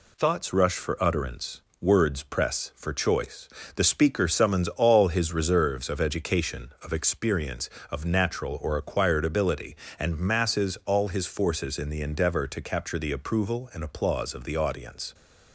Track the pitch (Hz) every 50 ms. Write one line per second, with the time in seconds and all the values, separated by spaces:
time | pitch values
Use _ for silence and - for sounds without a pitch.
0 | _ _ _ - - 151 170 170 - - - 95 92 90 - - - - - -
1 | 90 87 80 78 69 62 57 - - - - - _ _ _ _ 87 90 101 95
2 | 85 80 69 67 - _ - - 78 - - - - - _ _ - 76 71 -
3 | - 110 90 65 60 - - - - - - - - - - - 92 - - -
4 | 151 143 - - 92 85 - - 113 101 98 90 87 87 - - 120 117 117 107
5 | 101 87 80 92 85 78 82 82 78 85 90 87 78 71 67 64 - - 76 67
6 | 82 80 - 82 - - 98 90 82 - - 76 71 69 - _ - 82 80 78
7 | - - - - - 113 101 85 78 67 60 - - - - - - - - 73
8 | 78 85 87 95 92 87 - - 71 67 71 71 - 78 76 73 71 - - 101
9 | 98 92 80 78 76 80 78 104 101 90 82 73 - - - - - - - -
10 | - 90 82 76 87 98 110 117 117 110 - 104 101 95 92 - _ - 101 101
11 | 104 101 90 98 90 - - - 101 87 80 - - 67 65 - 73 73 76 76
12 | 73 76 76 78 90 87 85 78 71 67 - - 71 - - 85 - - - 80
13 | 78 73 69 69 - - 113 110 101 101 117 120 127 123 - 82 80 76 - -
14 | 104 92 76 64 58 - - 62 64 71 73 78 78 71 65 69 62 - 50 -
15 | - - - - - _ - _ _ -